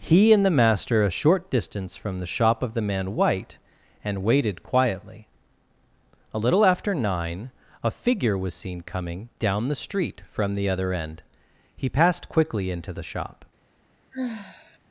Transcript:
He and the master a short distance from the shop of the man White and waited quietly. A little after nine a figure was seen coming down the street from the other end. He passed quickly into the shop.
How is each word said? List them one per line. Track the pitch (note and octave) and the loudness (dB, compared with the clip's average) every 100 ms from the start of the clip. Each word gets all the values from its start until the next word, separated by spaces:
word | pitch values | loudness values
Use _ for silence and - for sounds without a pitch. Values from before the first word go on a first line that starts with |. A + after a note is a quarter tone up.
He | - F3 A3 | 6 6 8
and | G#3+ | 6
the | G3 | 6
master | D3+ A2+ G#2 - A2+ | 4 4 2 2 2
a | G2+ | 2
short | - D3 F3+ - | 2 2 2 0
distance | B2 - G#2 F#2+ - | -2 -2 -6 -8 -8
from | G#2+ F#2 | -6 -6
the | F2+ | -6
shop | - A2+ A#2 | 2 2 2
of | A#2+ | -2
the | A2+ | -2
man | G#2 G2 F#2+ B2 | -2 -2 -2 0
White | F#3 G2 A2+ - _ _ _ _ | 0 0 -6 -20 _ _ _ _
and | G#2+ G2 | -6 -2
waited | G2 C#3 A#2 F#2 | 2 2 0 -6
quietly. | - B2+ B2+ F#2 G2+ G#2 - _ _ _ _ _ _ _ _ _ _ | -2 0 0 -2 -10 -20 -20 _ _ _ _ _ _ _ _ _ _
A | A2 | -2
little | A#2 F#3 | 2 4
after | G3+ F3+ - F3+ | 4 2 -2 -2
nine | G#2+ F2+ E2 F2 B2+ _ _ _ | 0 0 -4 -6 -10 _ _ _
a | A#2 | -4
figure | - A#3+ A3+ B2 G2 | 0 -2 2 0 0
was | F#2 | -2
seen | - G2 F2+ | -4 -8 -8
coming | - F#2 F2 F2 A#2 _ | -8 -6 -6 -8 -12 _
down | G#2+ G2 B2 | -2 0 -2
the | D3 | -4
street | - G3+ B2+ - - | -4 -4 -4 -6 -12
from | - G2+ G2+ | -4 -2 0
the | G2 | 0
other | F#2 F#2 | 0 -2
end. | F2+ D#2 D#2+ _ _ _ _ _ - | -2 -6 -10 _ _ _ _ _ -6
He | C3 | -2
passed | C3 F3 - - | 2 2 2 0
quickly | - D#3 G#2+ F#2 | 0 0 -2 -2
into | F2 E2+ | -4 -6
the | E2+ | -10
shop. | E2 F2+ E2 - - _ _ _ _ _ _ B3+ B3 A3 G3 - - _ _ | -8 -8 -8 -12 -20 _ _ _ _ _ _ -6 -6 -6 -14 -20 -20 _ _